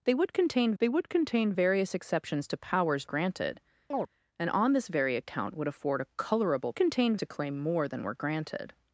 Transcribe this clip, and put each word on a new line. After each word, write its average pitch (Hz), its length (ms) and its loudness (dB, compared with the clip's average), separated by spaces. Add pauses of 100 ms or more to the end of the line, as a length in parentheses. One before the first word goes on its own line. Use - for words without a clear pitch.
They 247 100 4
would 311 200 2
contain 254 440 2
they 233 100 2
would 302 220 0
contain 233 420 2
various 185 420 2
exceptions 160 540 -2
to - 100 -4
powers 160 520 0
granted, - 540 -2 (800)
and 170 120 -2
on 240 220 2
this 269 140 2
very 135 300 0
account - 400 -6
would 151 100 -4
afford 139 340 -2
a 135 60 -4 (100)
colorable 151 580 0
contain 247 440 2
to - 60 -2
claim 143 340 -6
more 156 300 0
than 120 140 -6
were 107 120 -4
granted. - 600 -4 (180)